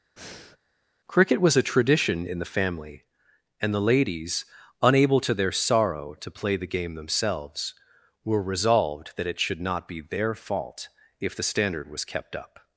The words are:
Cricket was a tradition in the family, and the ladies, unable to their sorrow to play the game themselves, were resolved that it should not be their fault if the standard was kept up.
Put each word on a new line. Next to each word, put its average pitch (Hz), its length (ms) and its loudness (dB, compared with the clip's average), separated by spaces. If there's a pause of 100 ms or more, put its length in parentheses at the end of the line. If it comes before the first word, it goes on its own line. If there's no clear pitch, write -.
(1080)
Cricket 190 340 4
was 165 160 6
a 123 60 6
tradition 113 640 2
in 87 140 -4
the 87 60 -2
family, 82 580 -4 (580)
and 104 120 0
the 104 80 0
ladies, 101 640 0 (360)
unable 135 400 6
to - 120 -2
their 95 180 0
sorrow 85 640 0
to - 160 -14
play 101 260 -2
the 90 100 -6
game 87 280 -4
themselves, 78 800 -6 (500)
were 110 160 2
resolved 92 760 0
that 87 100 -4
it 85 120 -6
should 82 220 -4
not 90 260 -4
be 85 140 -10
their 104 320 -4
fault 92 560 -8 (300)
if 95 160 -6
the - 80 -6
standard 85 460 -2
was 76 160 -10
kept - 300 -8
up. - 240 -12 (180)